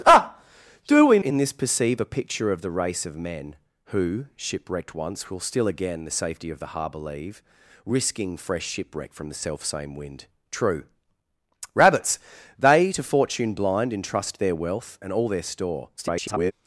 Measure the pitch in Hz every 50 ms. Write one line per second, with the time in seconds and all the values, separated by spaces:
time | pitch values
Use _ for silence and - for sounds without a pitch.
0 | - - 339 240 - - - - - - - - - - - _ _ - 294 294
1 | 302 277 226 202 196 - 147 139 139 139 - - 135 123 - - 123 117 127 113
2 | 107 - - 139 - - - - 113 104 95 85 85 92 85 90 87 87 87 -
3 | - 85 73 78 85 87 85 76 71 73 73 _ _ _ _ _ _ - - 101
4 | 90 85 95 117 139 135 _ - - - - 92 _ - 92 87 85 - - 80
5 | 78 82 101 - - - 95 90 - - - 127 113 101 87 82 92 90 85 82
6 | 80 78 - - 92 82 82 - - 82 78 71 73 71 - 82 78 78 71 78
7 | 76 76 73 73 76 95 104 - _ _ _ _ _ _ - _ _ 107 120 135
8 | 120 - - - 104 92 87 82 - - 92 82 - - - - 92 _ - 78
9 | 69 - _ - 80 76 71 - - 85 76 73 - - - 76 73 71 71 73
10 | 73 69 69 67 - _ _ _ _ _ - - 127 104 85 73 - _ _ _
11 | _ _ _ _ _ _ _ _ _ _ _ _ - _ _ - 156 190 160 120
12 | - - - - - - - - - - - - 123 135 147 160 180 190 185 -
13 | 135 - - 139 131 - - - 120 110 101 101 101 98 95 101 120 127 113 98
14 | 92 - - 101 92 - - - 104 95 87 80 85 85 92 117 - - - _
15 | - 92 95 110 120 113 101 87 80 - - - 95 87 82 69 60 - _ -
16 | - 87 85 90 - - - - 87 95 - _ _